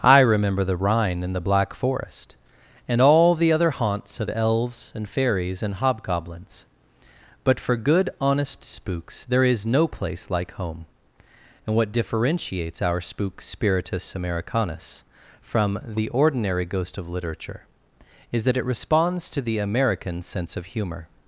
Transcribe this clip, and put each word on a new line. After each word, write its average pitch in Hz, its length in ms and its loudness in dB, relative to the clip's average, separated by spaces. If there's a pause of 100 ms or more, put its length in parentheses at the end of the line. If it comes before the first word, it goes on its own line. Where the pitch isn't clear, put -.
"I 135 180 8
remember 104 420 4
the 92 140 0
Rhine 98 440 2
and 90 140 -4
the 90 60 -2
Black 98 340 2
Forest - 600 -4 (520)
and 120 120 2
all 160 360 8
the 160 180 4
other 165 160 4
haunts 104 500 -2
of 101 120 -2
elves 113 680 -2
and 107 140 -6
fairies 92 520 0
and 101 140 -2
hobgoblins; 90 920 -4 (760)
but 131 160 2
for - 160 0
good 156 340 2 (120)
honest 139 420 -2
spooks - 600 -8
there 123 180 2
is 113 240 2
no 143 220 2
place 87 420 -6
like 90 220 -2
home. 85 340 -6 (800)
And 110 80 0
what 110 160 2
differentiates 113 920 -2
our 87 200 0
spook - 400 -6
spiritus - 760 -2
Americanus 87 880 -4 (400)
from 104 420 0
the 110 260 -2
ordinary 120 540 2
ghost 90 320 -4
of 85 120 -8
literature 87 560 -8 (680)
is 113 140 -2
that 123 120 2
it 117 80 -2
responds 165 680 0
to 147 100 -4
the 113 180 -2
American 101 640 0
sense - 320 -6
of 87 120 -6
humor. 85 420 -6 (180)